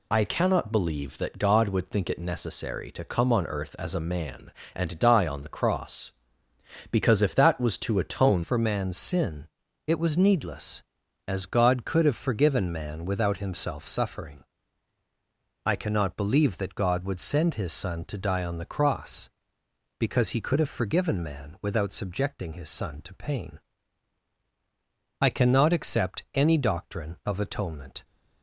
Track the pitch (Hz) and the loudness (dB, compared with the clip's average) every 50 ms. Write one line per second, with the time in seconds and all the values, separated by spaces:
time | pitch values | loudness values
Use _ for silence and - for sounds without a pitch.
0 | _ _ 101 110 107 - - - 175 185 190 175 - 104 110 107 90 82 78 73 | _ _ 0 0 0 0 0 0 2 4 4 2 0 2 0 2 2 2 -2 -2
1 | 69 71 - - 92 - - 90 101 101 104 110 110 98 95 95 90 _ - 104 | -4 -6 -6 -6 -6 -6 -4 -2 2 4 4 4 4 2 0 -2 -2 _ -2 -2
2 | 90 - - - 87 90 87 - - 82 - - - 65 60 55 50 - - - | -2 -2 -4 -4 -4 -4 -4 -4 -6 -4 -4 -4 -4 -4 -6 -8 -8 -10 -10 -10
3 | 87 _ - - 123 127 120 101 82 - - 73 73 - - - - 82 87 85 | -10 _ 0 0 2 4 4 2 2 0 -4 -6 -6 -6 -8 -8 -6 -4 -2 -2
4 | 80 82 90 90 80 71 - - - - _ - - - - - 92 82 85 78 | -2 -2 -2 -2 -2 -4 -8 -12 -18 -20 _ -20 -20 -12 -4 -4 -4 -4 -2 2
5 | - 120 120 107 92 76 71 71 71 73 - - - 113 92 73 - - - - | 4 6 6 6 4 2 -2 -6 -8 -10 -6 -2 0 0 0 -2 -4 -8 -10 -10
6 | - - _ _ _ _ _ _ _ _ _ _ _ _ - - - - - 110 | -10 -12 _ _ _ _ _ _ _ _ _ _ _ _ -20 -20 -8 0 0 2
7 | - - 113 95 104 95 - - 135 165 - - 123 117 - - - - 107 95 | 4 4 4 4 4 2 4 4 4 4 4 2 0 0 0 -2 -2 0 0 0
8 | 87 _ - - 131 135 101 87 82 - 123 117 117 110 104 101 95 92 92 - | 0 _ 0 2 4 4 4 2 0 0 0 0 0 0 0 0 -2 -2 -2 -2
9 | - - - 180 147 90 78 76 73 - _ _ _ _ _ _ _ - 165 - | -2 0 0 0 0 -2 -4 -8 -12 -16 _ _ _ _ _ _ _ -2 0 0
10 | 165 165 147 165 190 202 202 156 117 82 76 - - - - - _ _ _ _ | 0 0 4 4 6 6 4 4 0 -6 -8 -6 -6 -6 -6 -6 _ _ _ _
11 | _ _ _ _ _ - 95 98 - - - 120 117 123 131 127 - - - 165 | _ _ _ _ _ -4 -2 -2 -2 0 2 4 6 6 4 2 -2 0 2 4
12 | 156 151 123 - - 135 117 107 143 151 139 123 95 87 85 80 76 76 76 80 | 4 4 2 0 -4 -4 2 4 2 4 4 2 0 0 -2 -4 -4 -6 -6 -4
13 | 82 90 98 98 107 101 98 - 101 95 87 - - - 76 - - - - - | -2 -2 0 2 2 0 0 0 -2 -4 -4 -2 -4 -4 -6 -6 -6 -4 -2 -2
14 | 120 - - - 85 76 73 71 - _ _ _ _ _ _ _ _ _ _ _ | -2 -4 -4 -10 -10 -10 -14 -18 -20 _ _ _ _ _ _ _ _ _ _ _
15 | _ _ _ _ _ _ _ _ _ _ _ _ _ 110 107 - - 107 107 107 | _ _ _ _ _ _ _ _ _ _ _ _ _ -2 -2 -2 -2 0 2 2
16 | 101 92 - - 101 101 117 151 156 123 92 - 95 90 - - 101 90 90 90 | 0 0 0 -2 -2 2 4 4 4 2 0 -2 -8 -6 -2 0 0 2 0 0
17 | 90 95 95 90 - - - 147 170 170 147 - 98 87 - - - 92 85 82 | -2 -4 -4 -2 -2 0 0 2 2 0 0 -2 -2 -2 -2 -2 -2 -2 -4 -4
18 | 85 - - 98 95 101 92 92 90 87 85 82 82 _ - - 147 143 131 - | -6 -6 -8 -4 -2 -2 0 0 -2 -2 -4 -6 -8 _ -2 0 2 2 0 -2
19 | - - - - - - _ _ _ _ _ _ _ _ _ _ _ _ _ _ | -6 -8 -8 -8 -10 -12 _ _ _ _ _ _ _ _ _ _ _ _ _ _
20 | 113 107 - 127 117 - - 117 - - 127 147 156 139 - - 120 104 147 175 | -4 0 2 2 2 2 0 -2 -2 0 0 0 0 -2 -2 -4 -2 0 0 0
21 | 185 175 113 90 82 76 71 69 69 73 78 - - 104 98 113 101 98 - - | 0 0 0 0 -2 -4 -6 -8 -12 -14 -12 -6 -6 0 0 0 0 0 -2 -4
22 | 101 92 87 - 135 143 _ - 92 82 76 85 82 - - - 107 78 73 76 | -4 -4 -2 -2 -2 -2 _ -6 -8 -8 -6 -8 -6 -6 -4 -4 -4 -6 -6 -10
23 | - - - _ - - 147 117 85 80 - - _ _ _ _ _ _ _ _ | -12 -14 -14 _ -4 -4 -4 -4 -4 -8 -12 -16 _ _ _ _ _ _ _ _
24 | _ _ _ _ _ _ _ _ _ _ _ _ _ _ _ _ _ _ _ _ | _ _ _ _ _ _ _ _ _ _ _ _ _ _ _ _ _ _ _ _
25 | _ _ _ _ 139 131 - - 123 123 127 135 143 160 175 151 - - - 113 | _ _ _ _ 0 0 4 4 4 6 6 6 4 4 2 2 0 2 2 2
26 | 95 92 - - - _ - 135 143 160 165 156 127 110 90 87 _ _ - 82 | 0 0 -4 -10 -12 _ 0 2 4 4 4 4 2 0 0 -2 _ _ -8 -6
27 | 76 78 82 - _ 107 98 92 104 - - - 101 85 80 71 67 64 _ - | -6 -6 -10 -6 _ -4 -2 -2 -2 -2 -2 -2 -2 -2 -4 -8 -10 -12 _ -16
28 | - _ _ _ _ _ _ _ | -18 _ _ _ _ _ _ _